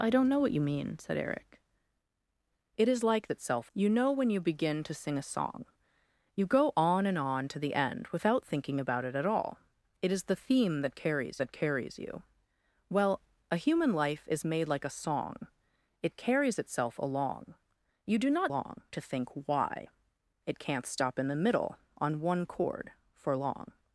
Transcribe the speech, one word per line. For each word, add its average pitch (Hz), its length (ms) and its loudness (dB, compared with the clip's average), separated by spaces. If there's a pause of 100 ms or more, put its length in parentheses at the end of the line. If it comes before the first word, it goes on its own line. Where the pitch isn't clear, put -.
"I 226 80 2
don't 254 200 4
know 277 100 2
what 277 120 2
you 151 100 2
mean," 143 360 -2
said - 180 -6
Eric. - 460 -6 (1120)
"It 220 120 4
is 247 160 2
like 220 280 2
itself: - 420 -2
you 202 160 2
know 240 220 4
when 269 180 2
you 202 120 2
begin 156 420 0
to - 180 -8
sing 147 160 -2
a 139 140 -4
song, - 340 -4 (720)
you 196 100 0
go 208 320 4
on 175 300 4
and 190 100 2
on 135 300 0
to 143 140 -8
the 143 140 -2
end - 340 -2
without 214 360 0
thinking 139 360 -2
about 127 240 -2
it 127 100 -6
at 143 120 -2
all. - 340 -2 (420)
It 185 80 2
is 190 140 0
the - 180 -2
theme 196 400 4
that - 220 -4
carries 143 360 -2
that - 220 -4
carries 143 360 -2
you. - 260 -10 (680)
Well, 196 320 2 (280)
a 175 60 2
human 302 380 4
life 151 340 0
is 156 160 0
made 160 240 0
like 143 160 0
a 143 160 -6
song, - 480 -4 (560)
it - 140 -2
carries 262 420 0
itself - 400 -4
along. 139 540 -4 (520)
You 214 120 2
do 254 120 2
not 339 220 2
long - 440 -4
to 160 100 -6
think 127 280 -6 (180)
why. - 400 0 (580)
It - 140 -6
can't 135 260 -4
stop - 320 -2
in 135 100 0
the 147 140 0
middle, - 360 0 (200)
on 151 220 0
one 175 260 0
chord, - 460 -4 (220)
for 139 240 -2
long. - 380 -4 (200)